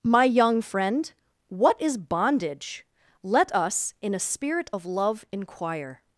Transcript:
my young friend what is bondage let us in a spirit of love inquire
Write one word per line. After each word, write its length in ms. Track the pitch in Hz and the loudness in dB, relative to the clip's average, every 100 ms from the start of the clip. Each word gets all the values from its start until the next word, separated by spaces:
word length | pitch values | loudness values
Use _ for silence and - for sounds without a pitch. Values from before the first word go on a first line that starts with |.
my 220 | 233 233 | 4 4
young 360 | 254 240 233 226 | 6 6 4 2
friend 500 | 220 202 190 262 320 _ _ _ _ | -2 -2 0 0 -4 _ _ _ _
what 340 | 185 254 453 | 2 2 2
is 160 | 311 247 | -2 -4
bondage 880 | 156 170 220 277 165 143 - - _ _ _ _ | -4 0 0 0 -2 -8 -14 -16 _ _ _ _
let 320 | 190 240 370 | 0 2 2
us 400 | 202 170 - - _ | 0 0 -2 -6 _
in 120 | 208 | -4
a 40 | 196 | -4
spirit 520 | - - 285 339 - | -4 -4 -4 -4 -4
of 140 | 196 175 | -8 -4
love 380 | 180 202 220 - | 0 0 -2 -8
inquire 720 | 202 185 - 165 160 139 131 _ | -10 -10 -8 -6 -6 -8 -14 _